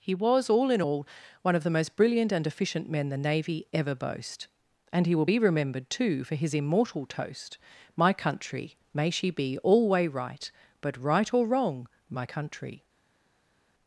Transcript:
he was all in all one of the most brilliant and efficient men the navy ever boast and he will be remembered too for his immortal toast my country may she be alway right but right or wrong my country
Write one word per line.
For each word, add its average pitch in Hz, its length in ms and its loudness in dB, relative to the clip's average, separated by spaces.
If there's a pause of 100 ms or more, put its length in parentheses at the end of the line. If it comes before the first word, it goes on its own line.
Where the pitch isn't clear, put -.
he 185 120 0
was 233 340 2
all 247 220 4
in 226 100 2
all 147 260 0 (380)
one 180 140 2
of 156 80 0
the 170 60 2
most 160 260 0
brilliant 226 340 4
and 160 160 0
efficient 156 420 -4
men 147 200 -2
the 135 80 -4
navy 156 560 -2
ever 143 240 0
boast - 500 -8 (460)
and 175 140 2
he 170 100 2
will 151 100 2
be 196 140 2
remembered 147 520 0
too 160 340 0
for 156 120 -6
his 147 180 -2
immortal 151 520 0
toast - 520 -10 (380)
my 170 160 4
country - 640 -6 (180)
may 151 160 0
she 180 200 -2
be 135 340 -4
alway 190 440 4
right 135 440 -8 (300)
but 143 160 -6
right 151 340 0
or 247 140 4
wrong 208 420 -2 (220)
my 127 160 -6
country 143 600 -8 (1040)